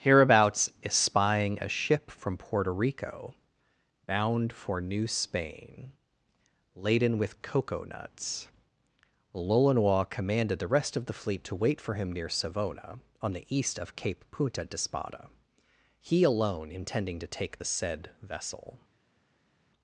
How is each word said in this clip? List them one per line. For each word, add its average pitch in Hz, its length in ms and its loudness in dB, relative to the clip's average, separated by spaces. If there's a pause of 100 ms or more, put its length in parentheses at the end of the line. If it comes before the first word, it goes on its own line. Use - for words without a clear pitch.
Hereabouts 131 680 8 (120)
espying 104 760 2
a 90 80 -4
ship - 400 0
from - 260 -6
Puerto 92 380 -2
Rico, - 640 -4 (720)
bound 113 440 0
for 92 300 -4
New 101 240 -2
Spain, - 880 -6 (840)
laden 113 460 2
with 104 240 -2
cocoa - 400 -2
nuts, - 640 -12 (880)
Lolonois 101 760 4
commanded 104 480 0
the 92 80 -4
rest 139 320 0
of 120 80 -4
the 120 80 -6
fleet 101 300 -4
to - 120 -6
wait 117 240 0
for - 140 -6
him 101 180 -2
near 82 180 -6
Savona, 90 680 -6 (240)
on 104 120 -2
the - 140 -8
east 135 300 -2
of - 180 -10
Cape - 360 -6
Punta - 340 -4
d'Espada, - 600 -8 (720)
he 175 240 2
alone 104 480 0
intending 92 480 -4
to 85 80 -8
take - 320 -8
the - 80 -12
said 82 460 -6 (120)
vessel. - 560 -12 (1040)